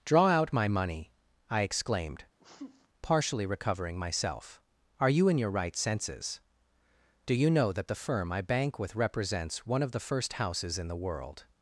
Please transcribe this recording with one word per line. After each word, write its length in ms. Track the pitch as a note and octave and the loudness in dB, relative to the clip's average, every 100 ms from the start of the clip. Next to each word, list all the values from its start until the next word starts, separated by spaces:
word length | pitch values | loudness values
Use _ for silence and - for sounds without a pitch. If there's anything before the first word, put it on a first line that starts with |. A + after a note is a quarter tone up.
"Draw 260 | - D#3 F#3+ | 6 6 8
out 220 | E3 D#3+ | 6 4
my 160 | B2+ G#2 | 2 2
money!" 440 | G2 F#2 D#2+ D#2 _ _ _ _ | 2 0 -4 -10 _ _ _ _
I 120 | A2 | -2
exclaimed, 640 | G2+ - - G2+ D#2 C2+ - _ - - C#4 _ _ _ | 0 -2 0 -2 -2 -10 -16 _ -20 -16 -16 _ _ _
partially 460 | - D#3+ - B2 F#2+ | 0 2 2 -2 -2
recovering 520 | G2+ - F#2+ F2 F2 | -2 -2 -2 -2 -4
myself. 600 | F2 - F#2+ A#2 - - _ _ _ _ | -4 -2 -4 -6 -14 -20 _ _ _ _
"Are 100 | C3+ | 2
you 180 | D3 F#3+ | 4 4
in 100 | D#3+ | 4
your 140 | A2 | 0
right 240 | G2 F2 - | 0 -2 -2
senses? 640 | G#2+ G#2+ - - - - _ _ _ _ _ _ _ _ - | -2 -2 -4 -8 -12 -12 _ _ _ _ _ _ _ _ -2
Do 100 | B2 | 2
you 140 | D3+ | 4
know 220 | D#3+ A2 | 4 4
that 140 | F#2 - | 0 -4
the 100 | A2 | -6
firm 360 | - A#2 F2 | -2 -2 0
I 100 | F2+ | -4
bank 380 | F#2 B2+ C#3 - | 0 0 0 -4
with 160 | G2 A2+ | -6 0
represents 720 | A2+ A#2 G2 G2 D#2+ - A2 | -2 0 -2 -2 -4 -8 -2
one 160 | C3 | -2
of 80 | C#3 | 0
the 80 | A2+ | -4
first 340 | - C3+ - | -2 -4 -2
houses 440 | - G2+ E2+ F2 F2+ | -4 -2 -2 -4 -6
in 80 | E2+ | -6
the 140 | F2 | -4
world? 440 | F#2 D#2 C2 D#2 - _ | -4 -4 -8 -14 -20 _